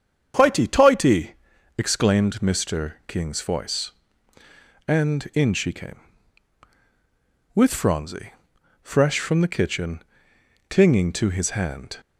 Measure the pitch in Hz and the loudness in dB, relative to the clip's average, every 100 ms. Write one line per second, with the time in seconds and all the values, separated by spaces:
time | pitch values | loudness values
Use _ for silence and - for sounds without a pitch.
0 | _ _ _ - 277 - 117 - 277 269 | _ _ _ 2 4 4 0 6 6 6
1 | 135 95 78 _ _ _ _ - - - | 2 2 0 _ _ _ _ -8 -6 0
2 | 110 101 101 - 95 92 - 82 78 - | 2 4 2 0 -2 -2 -4 -6 -8 -12
3 | - 90 80 76 - 82 50 - - _ | -10 -8 -6 -8 -6 -6 -6 -10 -10 _
4 | _ _ _ _ - - _ _ - 156 | _ _ _ _ -20 -20 _ _ -2 0
5 | 151 147 - 147 135 92 90 - - - | 0 -2 -4 0 0 0 -4 -8 -14 -18
6 | _ _ _ _ _ _ _ _ _ _ | _ _ _ _ _ _ _ _ _ _
7 | _ _ _ _ _ - 254 - 107 78 | _ _ _ _ _ 2 2 2 0 0
8 | 76 - - _ _ _ _ _ - - | -6 -14 -16 _ _ _ _ _ -2 2
9 | 143 - - 160 175 - 87 - 85 82 | 2 0 -2 0 0 -2 -2 -4 -8 -10
10 | _ _ _ _ _ _ _ - 190 113 | _ _ _ _ _ _ _ 4 4 4
11 | 87 - 107 90 87 107 85 67 - - | 0 -2 -2 -2 -4 -4 -6 -8 -16 -18
12 | _ | _